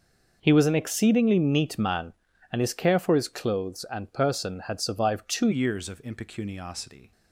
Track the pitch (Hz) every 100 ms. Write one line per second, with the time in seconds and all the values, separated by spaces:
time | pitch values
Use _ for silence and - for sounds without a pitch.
0 | _ _ _ _ - 151 147 156 151 -
1 | 220 233 226 196 143 143 156 - 101 87
2 | 82 - _ _ _ 120 123 - 170 185
3 | - 156 - - 120 101 95 90 - 110
4 | 98 - 139 139 98 92 - 104 - 98
5 | 110 107 - - 233 143 127 101 90 95
6 | 120 110 113 - 101 95 87 87 - 71
7 | 64 _ _